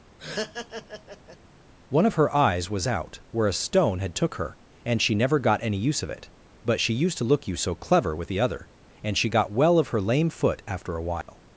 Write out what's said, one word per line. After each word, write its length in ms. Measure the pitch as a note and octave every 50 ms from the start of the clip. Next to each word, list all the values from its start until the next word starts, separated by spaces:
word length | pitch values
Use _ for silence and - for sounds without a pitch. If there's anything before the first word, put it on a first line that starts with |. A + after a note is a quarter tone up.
| _ - - - - D#3 - - A3 - - - - - - E4 - - A3 G3+ - - G3+ - - - F3 - - - - - - - - - - -
One 160 | B2+ D3 G3
of 100 | A3+ -
her 200 | D#3+ D3 C3 -
eyes 340 | C#3+ C#3+ A2 F2+ F2+ E2+ F2+
was 180 | G#2+ G2 E2+
out, 340 | B2+ A2+ E2+ - - - - - -
where 160 | - A2+ A2
a 60 | G2+
stone 480 | F2+ - - - - F#3+ E3+ A#2 F#2 F#2
had 140 | G2 F#2 E2+
took 200 | - E3+ D#3+ -
her, 220 | - E2 C#2 - - - _ - - -
and 160 | A#2+ A#2+ A2
she 140 | - - A2
never 240 | G2+ A#2 C3+ D3+ D3
got 240 | A#2 A#2 G#2+ -
any 140 | A#2 A2+ G#2
use 260 | F#2+ G#2 C#3+ D3+ -
of 80 | - D#2
it, 200 | - - - - - - - - - - -
but 160 | A#2 A2+ -
she 120 | - -
used 240 | A#2 B2 D#3+ F#3 - -
to 60 | B2
look 220 | A2+ C#3+ C#3 -
you 80 | - F2
so 200 | D#2 - F#2+ E2+
clever 420 | - - - F3+ F3 A#2 E2+ D#2
with 140 | E2 E2+
the 120 | - G2 F#2
other, 300 | A#2+ A#2+ F2 - - - _ - - - - -
and 140 | - G#2+ G2+
she 120 | - - A2
got 220 | G#2+ A2 F#2+ F2
well 280 | G#2 A2+ C#3+ E3+ F3 E3
of 100 | D3 -
her 120 | - A2
lame 280 | F#2+ G#2 B2 D3 E3 E3
foot 340 | - - - - D2+ - -
after 300 | - F#2+ F2 - - E2+
a 60 | E2
while. 400 | E2 E2+ E2+ E2 - - - - - - -